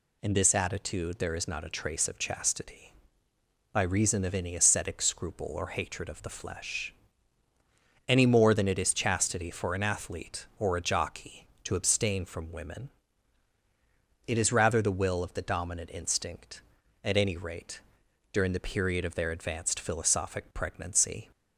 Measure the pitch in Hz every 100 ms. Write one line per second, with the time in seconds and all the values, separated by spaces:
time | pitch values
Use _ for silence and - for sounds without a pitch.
0 | _ _ 104 98 95 101 92 101 - 95
1 | 85 - 90 82 - 78 80 - - 76
2 | - - - - - - - - - -
3 | _ _ _ _ _ _ _ 110 92 95
4 | 110 104 92 95 87 85 - 92 85 -
5 | - - 85 - 73 78 87 - 90 -
6 | 82 78 - - - - - - - _
7 | _ _ _ _ _ _ _ _ _ _
8 | - 131 127 120 110 107 98 95 92 -
9 | 107 92 - 92 85 - 92 92 104 101
10 | - 87 - - - _ 101 87 - 92
11 | 76 - - - - _ - 90 - -
12 | 110 98 87 - 82 82 80 - 135 _
13 | _ _ _ _ _ _ _ _ _ _
14 | _ _ - 113 107 120 110 117 104 95
15 | 95 90 87 - 95 92 87 85 85 87
16 | 82 - 90 80 - - - _ _ _
17 | 110 101 101 85 87 82 - - _ _
18 | _ _ _ 104 95 92 - 104 92 90
19 | 85 87 82 85 - 80 - - - 80
20 | - 85 - - - - 80 - 85 -
21 | - 87 - _ _